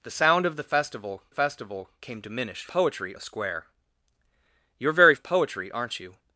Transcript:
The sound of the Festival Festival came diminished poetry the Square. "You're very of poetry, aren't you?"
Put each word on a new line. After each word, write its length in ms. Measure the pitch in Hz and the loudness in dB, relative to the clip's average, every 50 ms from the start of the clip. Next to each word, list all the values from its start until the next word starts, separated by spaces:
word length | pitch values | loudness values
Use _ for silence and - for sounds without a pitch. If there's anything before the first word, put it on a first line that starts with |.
| - | -14
The 80 | 117 | -12
sound 360 | - - 160 156 170 180 175 | 0 4 4 6 6 4 2
of 80 | 175 156 | 0 -2
the 80 | 147 139 | -4 -6
Festival 580 | - 147 143 143 - - 113 101 101 98 95 _ _ | 0 0 0 0 0 -8 -10 -8 -10 -10 -10 _ _
Festival 600 | _ - 143 143 - - 120 98 101 95 95 _ _ _ | _ -2 -2 -2 -2 -8 -12 -10 -8 -10 -10 _ _ _
came 180 | - - 120 107 | -14 -14 -12 -12
diminished 460 | 101 107 107 123 123 104 - - - | -12 -10 -8 -6 -6 -8 -8 -14 -14
poetry 480 | - - 175 180 147 - - 95 92 - | -2 0 2 2 2 0 -4 -10 -10 -10
the 60 | - | -14
Square. 460 | - - - 110 104 95 87 80 - _ _ _ _ _ _ _ _ _ _ _ _ _ _ _ _ _ _ _ _ _ _ _ | -16 -12 -6 -6 -4 -4 -4 -6 -8 _ _ _ _ _ _ _ _ _ _ _ _ _ _ _ _ _ _ _ _ _ _ _
"You're 140 | 120 147 | -2 0
very 220 | 156 170 180 165 | 6 8 8 8
of 100 | 143 - | 8 6
poetry, 480 | _ - 175 185 156 - - 98 92 95 | _ 0 0 0 2 0 -4 -10 -10 -8
aren't 300 | - 117 120 117 - - | -6 -6 -6 -6 -8 -12
you?" 160 | 92 90 90 _ _ _ _ | -12 -14 -18 _ _ _ _